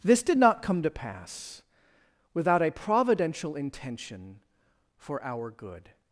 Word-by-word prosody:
This 240 +4 +6
did 340 -3 +2
not 230 -3 +6
come 185 -4 -1
to 155 - 0
pass - - -12 0.7
without 175 0 +3
a 160 - +2
providential 190 - 0
intention 115 -8 -11 0.6
for 140 -2 -9
our 120 -3 -7
good. 95 -6 -17
160 Hz, 130 wpm, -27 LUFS, -, 0.7 s, This